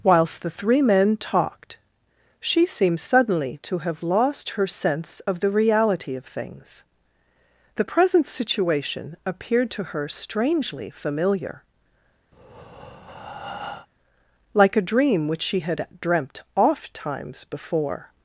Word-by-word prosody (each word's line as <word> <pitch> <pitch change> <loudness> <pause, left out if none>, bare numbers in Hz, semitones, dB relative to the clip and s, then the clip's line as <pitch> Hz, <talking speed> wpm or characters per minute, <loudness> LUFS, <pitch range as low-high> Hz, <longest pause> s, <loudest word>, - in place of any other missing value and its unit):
Whilst 165 -4 +5
the 170 - -4
three 230 - +2
men 210 -3 +5
talked, - - -2 0.6
she 340 0 +4
seemed 190 - +1
suddenly 175 - +2
to 180 - -3
have 165 -2 -5
lost 220 +12 +1
her 200 -3 0
sense 165 -4 -3
of 185 -3 -2
the 200 - +2
reality 215 -8 +2
of 130 - -10
things. - - -12 0.9
The - - +1
present 355 -3 +4
situation 170 - -2
appeared 235 +6 -1
to 200 - -5
her 150 -4 -5
strangely 255 - -2
familiar, 170 +6 -3 2.9
like 200 -1 +6
a 220 - +5
dream 220 - +2
which 160 +1 -3
she 190 - 0
had 160 -3 -4
dreamt 170 -6 -1
oft - - +2
times - - -8
before. 155 -4 -5
190 Hz, 120 wpm, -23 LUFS, 165-225 Hz, 2.9 s, like